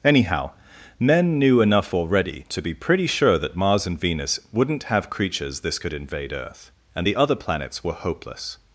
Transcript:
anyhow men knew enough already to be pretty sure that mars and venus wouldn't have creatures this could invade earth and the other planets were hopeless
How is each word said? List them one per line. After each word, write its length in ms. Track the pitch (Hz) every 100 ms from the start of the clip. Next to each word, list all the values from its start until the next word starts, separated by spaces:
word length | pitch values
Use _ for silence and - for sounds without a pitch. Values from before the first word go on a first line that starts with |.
anyhow 480 | 143 143 95 80 67 - - - - _
men 400 | 123 165 175 151
knew 220 | 135 123
enough 320 | 104 104 95
already 520 | 90 85 98 87 73 -
to 120 | -
be 120 | 85
pretty 340 | 80 - 185 175
sure 300 | - 135 82
that 180 | 73
mars 320 | 90 98 101 92
and 120 | 82
venus 400 | 90 78 71 - _
wouldn't 320 | 107 131 151
have 260 | - 107 -
creatures 500 | - 95 - 69 69
this 200 | 85 -
could 160 | 85
invade 400 | 73 71 76 69
earth 380 | 71 64 - - _ _
and 120 | -
the 120 | 92 104
other 200 | 143 139
planets 480 | - 80 65 -
were 80 | 85
hopeless 680 | 78 90 - - - - - _